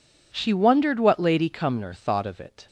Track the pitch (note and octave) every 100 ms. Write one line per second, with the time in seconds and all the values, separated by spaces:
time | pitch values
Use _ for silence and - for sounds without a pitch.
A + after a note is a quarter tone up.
0 | _ _ _ - A3+ F#3+ G#3+ C4+ D4 A#3
1 | A3 - F3 D#3+ D#3+ - D3+ A#2+ F#2+ F2+
2 | - G2+ G2 F#2 - - -